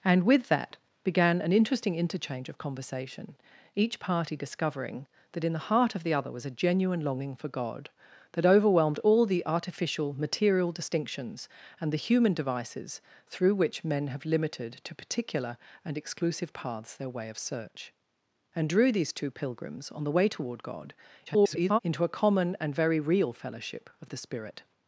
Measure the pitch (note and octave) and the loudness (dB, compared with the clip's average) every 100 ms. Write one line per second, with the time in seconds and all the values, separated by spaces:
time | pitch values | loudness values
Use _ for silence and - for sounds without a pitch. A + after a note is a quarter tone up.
0 | G3 F3+ F3+ C4+ - C#3+ B2+ - _ _ | 6 6 6 4 4 0 0 -14 _ _
1 | - F3 F3 F3 E3 G3 A3 C4 G#3 E3 | 0 4 4 4 4 4 4 2 -2 0
2 | E3+ F3+ - C3 C3 C#3+ D3 C3+ C3 C3 | -2 -2 -6 -8 -8 -8 -8 -6 -8 -8
3 | C3 - - C#3+ _ - _ - A3+ - | -8 -12 -14 -18 _ -20 _ -2 -2 -2
4 | - F3 D#3+ D3 C#3 - D#3 C#3 B2 A#2+ | -2 -2 -2 -6 -8 -4 -4 -2 -8 -8
5 | C#3+ _ _ E3+ E3 D#3+ - A3 A#3+ F#3 | -14 _ _ -4 -2 -2 0 2 2 0
6 | E3 D3 C3 B2 C3+ A#2+ F3 F#3 F#3 F3 | 0 -2 -2 -8 -10 0 2 2 2 0
7 | D#3+ C3 C#3 B2+ D3 C3+ A#2 A#2 C#3 _ | -2 -2 -6 -8 -8 -4 -6 -6 -14 _
8 | - - _ - F3 G3+ G#3 F3+ D#3 D3 | -20 -20 _ 4 8 8 8 6 4 4
9 | G#3+ A3 A3+ F3+ - E3 - - E3+ - | 4 6 6 2 0 -2 -2 -4 -4 -2
10 | D3 C#3 D3+ - G#3 F#3 F3 E3 - D#3+ | -4 -2 -4 2 2 4 0 -4 -2 -2
11 | B2+ - A#2+ - - - - - D#3 D3+ | -2 -8 -8 -10 -16 -20 -20 -4 -2 -2
12 | - A#3+ A3+ F3 C3+ B2 A#2+ C3 - - | 2 4 4 2 -2 -4 -6 -10 -12 -16
13 | _ - _ - F#3 G3+ E3 - D#3+ C#3+ | _ -20 _ 2 2 4 0 0 -2 -2
14 | C#3+ C3+ D#3+ D#3+ D#3 - A#2 A#2 - D3 | -2 -4 -2 0 0 -4 -10 -10 -16 -16
15 | - - A3+ C#3+ A#2+ A#2 - - E3 D3 | -6 -6 -4 -4 -4 -8 -16 -14 -8 -8
16 | - - E3+ D#3+ E3+ - C3 A2 - - | -8 -2 -2 -2 -8 -8 -8 -8 -10 -10
17 | C3+ B2 A2 A2 - B2+ G#2+ - - _ | -8 -8 -8 -10 -8 -8 -10 -14 -18 _
18 | _ _ _ _ _ E3+ D#3 F3+ B3+ G#3+ | _ _ _ _ _ -4 2 4 4 2
19 | C#3 - C#3+ - C3+ A#2 - D2+ - - | -2 -4 -8 -4 -6 -6 -10 -10 -12 -6
20 | D3 D#3+ G#3 - B2+ A#2+ - F2 D2 - | 0 2 2 0 -8 -8 -10 -12 -12 -18
21 | - - - G#3 G3+ D3+ F3+ G#3 E3+ C3+ | -20 -20 -2 4 4 4 2 2 0 0
22 | E3+ - G#3+ G3 F3 F3+ D3+ C#3+ D#3+ D#3+ | -2 2 4 4 2 -2 -4 0 2 2
23 | D3 G3 C#3+ A#2 B2+ A2+ - - - _ | 2 2 2 -4 -10 -10 -12 -12 -16 _
24 | C3+ C3 - B2 G#2+ - _ _ | -12 -12 -8 -8 -8 -14 _ _